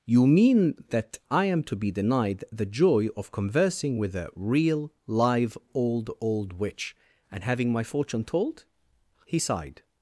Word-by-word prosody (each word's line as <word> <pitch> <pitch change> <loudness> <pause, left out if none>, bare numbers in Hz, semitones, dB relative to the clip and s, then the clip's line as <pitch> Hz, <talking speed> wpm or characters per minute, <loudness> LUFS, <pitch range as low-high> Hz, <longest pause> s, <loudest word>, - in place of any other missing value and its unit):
"You 120 +2 +6
mean 195 - +6
that 115 -1 -3
I 185 - +3
am 175 -5 +1
to - - -6
be 100 0 -3
denied 105 -1 0
the 110 -1 -3
joy 110 - +3
of 100 - -10
conversing 140 - 0
with 100 -3 -3
a 90 -2 -6
real, 150 - 0
live, 120 0 +2 0.2
old 120 -3 -1
old 105 -4 -2
witch, 100 +3 -6 0.3
and - - -11
having 125 -1 0
my 115 0 0
fortune 120 -2 -3
told?" 170 - -3 0.6
he 165 - -1
sighed. 85 - -3
120 Hz, 155 wpm, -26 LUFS, 105-150 Hz, 0.6 s, You